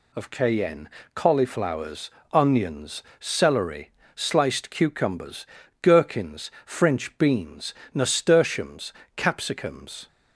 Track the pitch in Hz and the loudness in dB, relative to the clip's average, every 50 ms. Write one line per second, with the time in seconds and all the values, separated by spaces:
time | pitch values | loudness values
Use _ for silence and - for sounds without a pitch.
0 | _ _ _ 127 - - - - 131 117 113 107 98 80 78 73 78 - - - | _ _ _ -12 -12 -10 -4 -2 0 0 2 0 -2 -4 -6 -12 -16 -18 -20 -20
1 | - _ _ - - 175 156 135 131 - - 120 104 87 80 80 78 76 76 - | -20 _ _ 0 2 2 4 4 0 0 -2 -6 -4 -4 -4 -6 -8 -10 -10 -12
2 | - - _ _ _ _ - 160 143 143 135 120 101 85 78 73 76 76 - - | -14 -16 _ _ _ _ 4 4 6 6 4 2 0 -2 -8 -12 -14 -14 -14 -16
3 | _ - - _ - - - - 180 160 143 117 92 82 76 73 73 _ _ _ | _ -18 -20 _ -10 -6 0 2 2 4 4 2 -2 -2 -6 -10 -14 _ _ _
4 | _ _ _ - - - - 160 143 135 127 - - - - - 165 151 - - | _ _ _ -8 -6 2 2 4 4 2 0 -4 -8 -10 -2 0 0 0 0 -2
5 | 127 101 92 85 - 71 - - - _ - - - _ _ _ - 175 170 170 | -4 -4 -4 -6 -12 -14 -14 -18 -18 _ -20 -20 -20 _ _ _ 4 6 6 6
6 | 147 - - 120 92 76 76 78 - - - - _ - - - 180 160 135 120 | 6 4 -6 -8 -8 -8 -10 -14 -14 -16 -16 -20 _ -14 0 2 2 4 4 0
7 | - - _ _ 160 143 135 107 82 73 71 71 - - - - - - _ 147 | -2 -8 _ _ 2 2 2 0 -2 -8 -14 -14 -14 -14 -14 -16 -20 -8 _ -2
8 | 127 - - - - - 165 165 156 - - - 82 71 73 80 - - _ - | 0 0 0 -2 4 6 6 6 6 2 -2 -8 -8 -10 -12 -16 -18 -18 _ -20
9 | - _ _ - - 180 - - - - - - - 90 67 67 - - - - | -20 _ _ -4 -2 -2 -2 -4 -8 -8 -8 -8 -8 -10 -10 -12 -18 -18 -18 -18
10 | - _ _ _ _ _ _ | -20 _ _ _ _ _ _